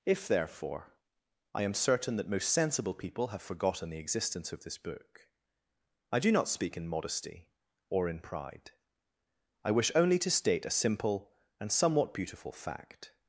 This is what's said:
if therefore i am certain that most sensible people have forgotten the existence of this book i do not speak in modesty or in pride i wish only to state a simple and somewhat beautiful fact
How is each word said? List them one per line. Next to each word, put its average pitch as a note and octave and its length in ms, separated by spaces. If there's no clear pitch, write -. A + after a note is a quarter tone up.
if F#3+ 220
therefore D#2+ 640
i G#2 100
am G2+ 100
certain B2+ 420
that G#2 140
most G2 200
sensible C#3+ 440
people A2 340
have G#2+ 140
forgotten F#2 480
the D#2+ 100
existence F2 540
of - 100
this - 140
book - 540
i B2 80
do F#3+ 120
not G3+ 160
speak - 280
in E2+ 120
modesty E2 640
or F2+ 200
in E2 100
pride - 540
i G#2+ 80
wish A2+ 220
only F3+ 260
to F3+ 100
state F2+ 340
a - 60
simple G#2 640
and G#2 100
somewhat D#3 440
beautiful - 380
fact - 600